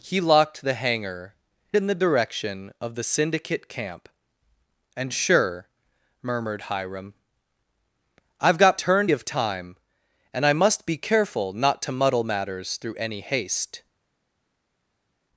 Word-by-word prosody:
He 190 0 -1
locked 155 -3 +4
the 135 -1 0
hangar, 105 -7 -4 0.4
in 205 -1 +2
the 200 - +1
direction 110 - -1
of 115 0 -8
the 120 -1 -6
Syndicate 155 +6 -1
camp. - - -10 0.9
"And 130 0 -5
sure," 90 -6 +2 0.6
murmured 115 -4 -5
Hiram. 95 +1 -7 1.2
"I've 170 +3 +4
got 190 0 +7
turned 185 -1 +3
of 125 -7 0
time, 90 -4 -4 0.6
and - - -1
I 145 - +6
must 195 +7 +4
be 165 -1 -3
careful 205 - 0
not 140 +6 +1
to 145 - -3
muddle 130 -2 +2
matters 100 -4 -4
through 115 -2 -9
any 110 -3 -6
haste. - - -2
120 Hz, 125 wpm, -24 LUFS, 100-155 Hz, 1.2 s, got